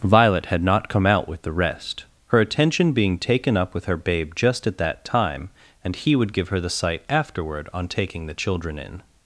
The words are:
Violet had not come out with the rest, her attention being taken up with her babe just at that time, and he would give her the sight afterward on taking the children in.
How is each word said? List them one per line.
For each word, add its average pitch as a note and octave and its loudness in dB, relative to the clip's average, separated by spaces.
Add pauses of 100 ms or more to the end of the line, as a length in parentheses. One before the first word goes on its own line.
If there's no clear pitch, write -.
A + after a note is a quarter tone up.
Violet G2+ 6
had E2+ 0
not F#2 2
come F#2+ 2
out G2 4
with D#2+ -10
the F2 -4
rest, E2 -4 (240)
her A#2+ 4
attention D#3 2
being G2+ 2
taken A#2+ 0
up F#2 0
with E2+ -6
her F2+ 0
babe E2 -2
just B2 0
at G2 -2
that - -4
time, F2 -2 (320)
and F#2 -4
he D3+ 2
would A2+ 2
give F2+ -2
her G2 0
the F2 -4
sight E2 -4
afterward D#2+ -4
on F2+ -6
taking F2 -6
the D#2 -10
children E2 -4
in. D2+ -14 (220)